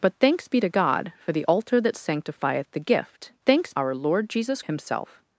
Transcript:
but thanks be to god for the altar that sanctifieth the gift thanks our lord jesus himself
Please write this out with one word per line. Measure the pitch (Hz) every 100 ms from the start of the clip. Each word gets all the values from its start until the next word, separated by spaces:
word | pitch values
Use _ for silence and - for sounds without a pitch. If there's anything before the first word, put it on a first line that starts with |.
but | 190 _
thanks | 262 339 -
be | 247
to | 196
god | 196 160 - - -
for | -
the | 156
altar | - 180 - 247
that | 226 -
sanctifieth | - 151 156 - 139 135 139
the | 147
gift | 156 240 - _ - _
thanks | - 285 349 -
our | 135 131
lord | 147 180 214
jesus | 226 226 269
himself | - 151 - 113 - _ _